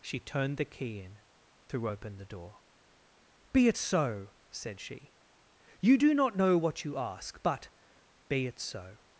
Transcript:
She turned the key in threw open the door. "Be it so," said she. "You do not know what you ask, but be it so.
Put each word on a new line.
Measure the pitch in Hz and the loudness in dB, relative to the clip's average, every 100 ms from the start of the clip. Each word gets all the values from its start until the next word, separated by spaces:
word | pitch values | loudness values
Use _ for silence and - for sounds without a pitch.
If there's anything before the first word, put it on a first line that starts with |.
She | - 127 | -8 -8
turned | - 143 135 143 | -4 -2 -2 -2
the | |
key | 147 - 123 104 | -6 -6 -8 -8
in | 92 104 _ _ _ _ - | -12 -18 _ _ _ _ -8
threw | 127 | -4
open | 113 101 110 98 | -4 -4 -10 -12
the | |
door. | 98 98 87 - _ _ _ _ _ _ _ _ _ | -14 -14 -14 -18 _ _ _ _ _ _ _ _ _
"Be | 262 240 | 4 4
it | |
so," | - - 175 135 104 98 _ _ | 2 0 0 0 -4 -10 _ _
said | - 117 98 | -12 -12 -12
she. | - - 143 _ _ _ _ _ - - | -12 -14 -18 _ _ _ _ _ -20 0
"You | 196 262 | 4 6
do | 294 | 6
not | 285 269 196 | 4 2 4
know | 190 175 | 4 6
what | 160 - | 2 -2
you | 147 139 | -6 -4
ask, | 117 92 - - | -6 -6 -12 -4
but | 180 135 - _ _ _ _ _ _ | -4 -4 -10 _ _ _ _ _ _
be | 135 127 | -2 -2
it | - | -6
so. | - 101 92 107 _ | -12 -10 -14 -20 _